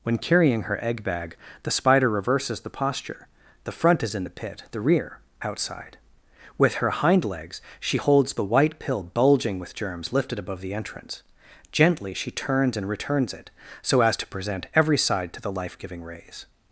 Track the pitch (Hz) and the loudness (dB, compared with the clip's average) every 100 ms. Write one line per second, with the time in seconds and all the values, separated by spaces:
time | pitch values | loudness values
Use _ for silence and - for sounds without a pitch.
0 | - 113 - 175 160 113 98 104 117 117 | -2 -2 4 6 6 4 -2 -4 -2 -4
1 | 101 87 85 - - - - - 131 135 | -4 -4 -6 -14 -20 -10 -6 0 4 4
2 | 127 104 95 131 - 107 107 - 139 135 | 4 0 0 -2 -2 -8 -8 -6 -6 -4
3 | - - - _ _ _ - - 165 175 | -10 -14 -16 _ _ _ -12 2 4 4
4 | 110 104 90 - 104 95 - 113 117 165 | 0 -4 -6 -8 -10 -10 -10 -2 2 2
5 | 92 - _ _ 110 101 - 90 - - | 0 -14 _ _ -8 -6 -8 -10 -14 -20
6 | _ _ _ _ - - 135 - 113 - | _ _ _ _ -20 2 2 2 -2 2
7 | 151 190 110 85 85 - - - - 135 | 4 4 2 -6 -10 -16 -18 -10 -4 0
8 | - 143 131 - 101 120 156 - - 117 | 6 6 4 -2 2 2 2 0 -4 -4
9 | 87 120 135 143 113 92 90 - 101 85 | -4 2 6 4 2 -4 -8 -8 -8 -6
10 | 82 131 - 104 92 92 95 104 104 - | -4 -4 -2 -6 -6 -8 -6 -6 -8 -12
11 | - - _ _ - - _ - 165 165 | -14 -16 _ _ -20 -20 _ 2 4 4
12 | 98 92 - - - 135 135 110 98 104 | -6 -8 -8 -8 -2 0 2 0 -4 -6
13 | - 143 123 - - _ - - - 131 | -2 0 0 -4 -14 _ -20 -12 0 4
14 | 113 - - 98 95 95 - 160 156 147 | 4 2 -6 -6 -4 -6 0 0 2 2
15 | - 101 87 - 107 95 92 - 90 87 | 2 -2 -4 -6 -6 -4 -6 -10 -12 -10
16 | 85 85 - - - _ _ | -12 -14 -16 -20 -20 _ _